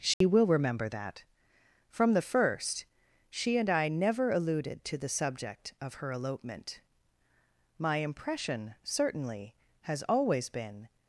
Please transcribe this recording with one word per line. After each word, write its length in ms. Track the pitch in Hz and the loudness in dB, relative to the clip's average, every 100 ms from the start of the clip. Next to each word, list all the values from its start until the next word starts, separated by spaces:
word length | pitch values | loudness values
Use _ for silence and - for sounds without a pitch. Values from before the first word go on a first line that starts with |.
She 220 | - - | 0 4
will 220 | 185 214 220 | 6 8 6
remember 420 | 156 139 117 110 | 4 4 0 -4
that, 360 | 110 101 - - _ _ _ _ _ _ | -4 -8 -12 -20 _ _ _ _ _ _
from 280 | - 233 | 2 4
the 80 | 202 | 4
first, 640 | - 254 185 101 - - - _ _ _ _ | 2 2 2 0 -6 -6 -10 _ _ _ _
she 300 | - 240 240 | -4 0 2
and 100 | 214 | 2
I 220 | 165 156 | 2 2
never 420 | 156 202 226 254 | 2 2 2 2
alluded 500 | 175 165 156 131 - - | 2 2 0 -2 -8 -8
to 100 | 143 | -6
the 140 | 139 | -4
subject 640 | - 147 131 113 104 - _ | -2 -2 -4 -10 -10 -16 _
of 140 | 139 - | -12 -8
her 140 | 139 | -6
elopement. 680 | 127 131 135 123 101 - - _ _ _ _ _ _ _ _ _ _ | -4 -4 -6 -8 -10 -12 -14 _ _ _ _ _ _ _ _ _ _
My 200 | 160 151 | -2 0
impression, 760 | 151 147 - 311 - 120 107 - - | -2 -4 -6 -4 -4 -4 -6 -12 -6
certainly, 680 | - 285 156 131 104 104 _ _ _ | 0 0 0 -6 -6 -10 _ _ _
has 200 | - 147 - | -6 -4 2
always 400 | 240 269 135 - | 2 4 0 0
been 420 | 123 110 104 110 _ | -8 -8 -12 -18 _